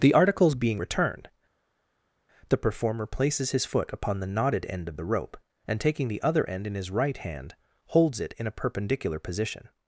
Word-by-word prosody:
The 140 +2 +9
articles 180 -5 +7
being 115 -4 0
returned, - - -1 1.2
the - - +4
performer 110 -1 -1
places 135 +1 0
his 130 - +2
foot - - -1
upon 100 -1 -3
the 95 - -4
knotted 110 +9 0
end 90 -3 -6
of 80 - -8
the - - -8
rope, - - -2 0.3
and 110 0 -1
taking 150 0 +1
the 105 -3 -5
other 160 -1 +3
end 95 +3 -5
in 100 - -5
his 95 -2 -5
right 130 +7 0
hand, 75 - -9 0.3
holds 160 -7 +4
it - - -5
in 115 - -4
a 110 - -3
perpendicular 100 -7 -2
position. 105 +7 -5
110 Hz, 190 wpm, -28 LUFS, 100-140 Hz, 1.2 s, The